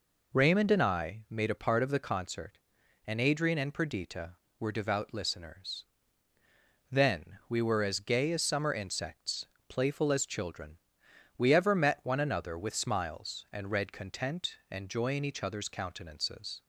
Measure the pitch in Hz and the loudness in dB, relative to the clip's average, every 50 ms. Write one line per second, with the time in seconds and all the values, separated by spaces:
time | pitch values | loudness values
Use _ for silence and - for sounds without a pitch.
0 | _ _ _ _ _ _ - 131 135 156 180 202 214 202 208 185 131 101 92 85 | _ _ _ _ _ _ 4 4 6 6 6 4 4 4 4 4 4 2 2 0
1 | 80 82 98 113 110 _ 117 110 107 110 104 - - - 113 117 127 135 139 135 | -2 -4 -6 -10 -12 _ -2 0 0 0 0 0 2 4 4 4 4 2 0 -2
2 | - - 110 92 90 - - - - - _ _ _ _ _ _ _ _ _ _ | 0 0 -2 -2 -2 -6 -8 -10 -10 -12 _ _ _ _ _ _ _ _ _ _
3 | _ - 110 113 123 143 151 151 165 165 165 151 135 143 - - 165 147 135 98 | _ -4 -2 2 4 4 4 4 2 0 2 0 -2 -4 -2 -2 -2 -2 -2 -4
4 | 87 _ - 92 85 85 90 _ _ _ _ _ 113 107 104 113 101 110 101 104 | -4 _ -8 -8 -8 -8 -12 _ _ _ _ _ -4 -2 -2 -2 0 2 0 0
5 | 107 - - 107 92 - - 98 85 78 78 - - - - - - _ _ _ | 0 -4 -6 -4 -4 -4 -4 -4 -8 -14 -16 -16 -12 -12 -12 -12 -14 _ _ _
6 | _ _ _ _ _ _ _ _ _ _ _ _ _ _ _ _ _ _ 127 135 | _ _ _ _ _ _ _ _ _ _ _ _ _ _ _ _ _ _ 4 4
7 | 139 131 98 80 82 90 95 - _ _ 120 117 117 113 113 107 104 101 95 - | 4 4 4 0 -6 -14 -20 -20 _ _ 0 2 2 4 4 2 2 0 0 -4
8 | - - 120 123 139 160 170 156 - - 156 143 151 151 - 104 101 92 - - | 0 2 2 2 2 2 0 0 0 0 0 0 0 -2 -2 -2 -6 -6 -6 -6
9 | 90 - - _ _ - - - - _ _ _ _ _ - - 127 139 147 - | -6 -6 -10 _ _ -8 -8 -8 -10 _ _ _ _ _ -2 0 0 0 2 0
10 | 156 147 139 135 - - - - 98 87 82 - 76 78 82 _ _ _ _ _ | 2 2 2 0 0 -2 -4 -4 -4 -6 -6 -10 -12 -14 -14 _ _ _ _ _
11 | _ - - - - _ _ - 120 127 147 175 180 202 202 185 147 143 147 - | _ -20 -20 -20 -20 _ _ 2 6 6 6 6 6 4 4 4 4 2 2 0
12 | _ 123 131 139 147 147 107 87 82 87 82 85 95 110 - - - 123 107 95 | _ -2 0 0 0 0 0 -2 -2 -4 -6 -4 -4 -4 -4 -4 -2 0 0 0
13 | 87 80 78 - - - - - - _ - 104 98 98 107 101 101 - - - | 0 -2 -6 -8 -12 -12 -12 -12 -14 _ -10 -8 -6 -2 0 -2 -2 -2 -6 -10
14 | 98 95 - - - 82 160 180 - - - - _ _ 95 95 98 95 - 117 | -10 -10 -6 -6 -4 -4 -4 -4 -6 -8 -8 -10 _ _ -8 -8 -8 -4 -2 -2
15 | 117 127 139 143 143 143 - - - 98 110 104 101 - - - 95 90 - - | 0 0 0 -2 -2 -4 -4 -4 -4 -4 -4 -4 -6 -6 -6 -4 -6 -6 -6 -10
16 | 90 80 76 76 - - - - 101 - - - _ | -12 -12 -8 -6 -6 -6 -6 -8 -12 -12 -12 -12 _